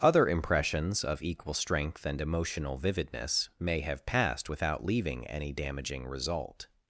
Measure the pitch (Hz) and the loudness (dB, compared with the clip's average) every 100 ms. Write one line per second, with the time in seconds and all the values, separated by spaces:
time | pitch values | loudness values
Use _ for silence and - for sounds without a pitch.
0 | 147 170 123 82 - 80 73 78 82 104 | 8 8 6 4 4 2 4 0 0 0
1 | 67 78 85 80 - 73 - 80 73 - | -2 -2 -2 -4 -4 -4 0 0 0 -4
2 | 76 71 76 82 85 - 71 67 90 90 | -4 -2 0 0 0 -2 -4 0 0 0
3 | 76 - - - - _ 85 82 73 69 | -4 -6 -2 -2 -2 _ -2 0 -2 -4
4 | - 123 98 - - 76 78 78 90 117 | 0 2 2 -2 -6 -2 -2 -2 0 0
5 | 85 62 - 71 73 69 71 69 65 67 | 0 -4 -6 -6 -6 -4 -4 -4 -6 -6
6 | 64 67 67 82 53 - - _ | -6 -6 -4 -4 -6 -14 -20 _